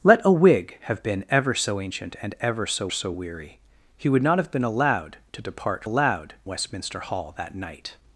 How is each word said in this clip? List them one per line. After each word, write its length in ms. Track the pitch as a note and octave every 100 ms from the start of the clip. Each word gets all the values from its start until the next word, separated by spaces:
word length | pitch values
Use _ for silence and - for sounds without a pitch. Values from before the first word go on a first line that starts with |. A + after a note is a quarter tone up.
Let 180 | F3+ A#3
a 60 | G3
Whig 480 | E3 F#3 A#2 - -
have 200 | - A2
been 220 | A2+ G2 -
ever 240 | C#3 C3+
so 260 | A#2 - G2
ancient 360 | F#2+ - F#2+ -
and 100 | G#2 -
ever 240 | A#2+ A2+
so 220 | G2+ - G2
so 240 | - F#2+
weary, 480 | F2+ F2 E2+ D2+ - _ _ _
he 140 | _ D3
would 140 | C3+
not 160 | C#3 F3+
have 120 | E3+
been 140 | C3+
allowed 540 | A#2+ A2 C#3+ G#2+ D#2 - _
to 100 | -
depart 420 | G#2 - A2 F#2
allowed 540 | A2 A#2+ C#3+ F2 D#2 - F#2+
Westminster 540 | F#2 - G2 - F#2+
Hall 340 | - F#2+ D2+ -
that 200 | E2+ F#2+
night. 400 | F2+ D2+ - - _